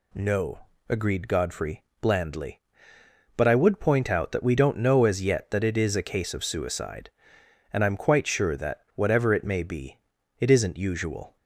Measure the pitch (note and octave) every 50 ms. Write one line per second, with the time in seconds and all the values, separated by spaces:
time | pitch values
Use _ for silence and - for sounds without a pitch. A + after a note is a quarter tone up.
0 | _ _ _ - G2 G2+ G2+ G2 F2+ C#2 - - - _ _ _ _ - B2 A2
1 | G#2+ G#2 G2 F#2 F2 - G#2 F2+ F2+ E2+ - - D#2+ D#2 D#2+ - _ _ _ _
2 | - A2+ G#2 F#2 E2+ D#2+ D2 D#2+ D2 A#1+ - _ _ _ _ _ - - - -
3 | _ _ _ _ _ _ _ - A#2+ A#2 A#2 B2 D#3 G#3+ G3 - - D#3+ C#3+ C3+
4 | B2 - G2 E2+ D#2 - - - - B2 B2 B2+ C#3 C#3+ - F#2+ A2+ B2+ C3+ C3
5 | A#2+ A2 F#2+ F#2+ F#2+ F#2+ F2+ - - _ - G#2 G#2+ A2 A2 A2+ A2 G#2 G2+ G2+
6 | - - - G2 E2+ - - C#2 - - - E2 C2 A#1 - - - G1+ - -
7 | - - _ _ _ _ - - _ _ _ _ _ _ - G2+ G#2 G2+ G2+ F#2+
8 | - - D3+ D3 - - - - G#2+ E2+ D2 C2 D2 D2 - _ _ _ _ -
9 | G#2 G2+ A2+ A#2+ A#2+ A2+ G#2+ - - G2+ G2 F2+ E2+ F#2 F2+ D2 C2+ C2 - _
10 | _ _ _ _ _ _ _ _ B2 A#2+ C3+ B2 A2 F2 D#2 E2 F#2+ G2 F2 E2
11 | F2 D#2+ C2 G1+ G1+ - _ _ _